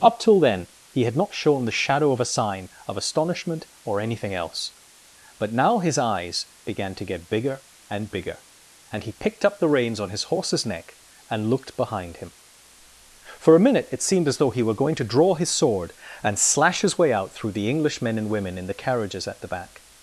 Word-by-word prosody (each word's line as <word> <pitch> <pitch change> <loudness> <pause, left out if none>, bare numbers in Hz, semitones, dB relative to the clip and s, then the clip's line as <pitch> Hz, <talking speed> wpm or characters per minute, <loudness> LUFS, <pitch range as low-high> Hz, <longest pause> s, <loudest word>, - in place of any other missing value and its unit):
Up 235 0 +7
till 220 -3 +7
then 95 - +3 0.2
he 130 - 0
had 120 +2 -1
not 195 +6 0
shown 145 -5 +2
the 110 - -2
shadow 140 +4 +3
of 130 - 0
a 125 -1 0
sign 95 -3 -2 0.2
of - - -7
astonishment 165 0 -2 0.2
or 100 - -2
anything 105 -2 -5
else. 85 -3 -5 0.6
But 105 +1 -4
now 130 - +4
his 165 -7 0
eyes 90 -7 -1 0.2
began 95 -2 -6
to 100 - -9
get 85 -2 -8
bigger 135 +5 -2 0.3
and 105 0 -6
bigger, 95 -4 -7 0.5
and 105 -1 -6
he 110 -1 -9
picked 215 - -4
up 205 0 +3
the 170 -4 +3
reins 120 -7 +1
on 100 - -4
his 105 +2 -3
horse's - - -1
neck - - -8 0.3
and 110 0 -2
looked 130 +1 -2
behind 90 -9 -5
him. - - -14 1.1
For 160 - +8
a 165 - +8
minute 260 +3 +4
it - - -6
seemed 180 -7 +3
as 130 - 0
though 145 -4 +3
he 120 +1 -1
were 110 0 -1
going 155 +4 +2
to 140 -4 -3
draw 155 - +4
his 175 -1 -1
sword 85 -4 +1 0.3
and - - 0
slash - - +6
his - - +2
way - - +4
out - - -2
through 110 -3 -6
the 105 +1 -3
English 150 +2 0
men 115 -2 -1
and 110 -1 -4
women 95 -4 -3
in 90 0 -9
the 100 - -5
carriages 115 -7 -3
at - - -9
the - - -12
back. - - -10
120 Hz, 215 wpm, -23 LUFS, 105-155 Hz, 1.1 s, For